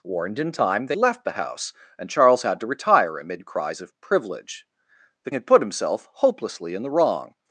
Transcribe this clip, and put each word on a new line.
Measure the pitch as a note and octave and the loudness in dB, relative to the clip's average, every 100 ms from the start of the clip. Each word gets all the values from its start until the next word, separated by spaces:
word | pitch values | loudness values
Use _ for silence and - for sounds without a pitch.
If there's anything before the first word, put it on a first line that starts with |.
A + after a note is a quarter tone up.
Warned | F2+ F2+ F2+ A2 | -6 -4 -4 -4
in | D#3+ | -6
time, | D#3 G#2 G2 B2+ | -2 0 0 -2
they | D#3 | -2
left | B3 A#3 | -2 -2
the | - | -8
House, | G2+ C2 B1 - _ - - | -6 -8 -8 -12 _ -20 -16
and | F2+ | -8
Charles | D3+ B2+ B2+ | 4 6 6
had | A#2 F#2 | 0 -4
to | A2+ | -6
retire | C#3 - F#3 F2 D#2 | -4 4 4 4 -4
amid | D#2 F2+ | -10 -10
cries | - F#2 D2+ E2 | -6 -4 -4 -8
of | F2+ _ | -12 _
"privilege". | - F#3+ G#2+ C#2+ - - _ _ _ _ _ _ | 0 0 0 -10 -12 -16 _ _ _ _ _ _
The | - | -8
had | C3 - | -8 4
put | B3 | 4
himself | D3+ - D#2 G2+ _ | 4 -4 -2 -4 _
hopelessly | - C4+ - G#2+ - E2+ | 0 0 2 -8 -8 -8
in | F#2+ | -6
the | C3+ | -2
wrong. | D#3 D3 E2 A#1 _ _ | 2 2 0 -6 _ _